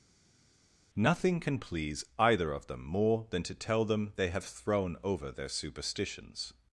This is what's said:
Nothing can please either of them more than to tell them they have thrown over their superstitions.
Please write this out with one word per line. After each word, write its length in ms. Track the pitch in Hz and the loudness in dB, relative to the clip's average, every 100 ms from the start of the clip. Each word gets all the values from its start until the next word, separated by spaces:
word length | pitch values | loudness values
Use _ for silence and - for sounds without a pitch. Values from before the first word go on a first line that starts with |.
| _ _ _ _ _ _ _ _ _ | _ _ _ _ _ _ _ _ _
Nothing 460 | 101 117 170 - 175 | 2 4 4 2 2
can 180 | - 135 | 0 -4
please 460 | - 85 76 73 - - | -2 -2 -2 -4 -8 4
either 340 | 113 107 80 | 6 6 2
of 140 | 71 - | -2 -6
them 180 | 62 | -10
more 420 | 65 92 110 113 110 | -2 2 4 2 0
than 140 | 90 | -4
to 100 | 82 | -4
tell 300 | 90 - 113 | -8 0 0
them 280 | 110 107 104 101 | 2 0 0 0
they 140 | 92 | 0
have 140 | 92 | 0
thrown 540 | - - - 104 92 80 | -6 -8 0 2 2 -2
over 260 | 101 90 69 | -2 -2 -4
their 180 | 64 67 | -6 -6
superstitions. 1040 | - 78 71 - - 98 - - - - - _ | -6 -6 -6 -6 -4 -4 -6 -14 -12 -12 -12 _